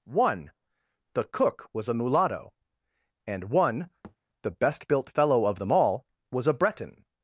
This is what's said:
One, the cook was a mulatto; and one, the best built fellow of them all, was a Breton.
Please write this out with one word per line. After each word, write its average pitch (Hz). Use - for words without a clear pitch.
One, 123
the 120
cook -
was 107
a 120
mulatto; 123
and 98
one, 165
the 107
best -
built 135
fellow 139
of 98
them 98
all, 127
was 123
a 151
Breton. 170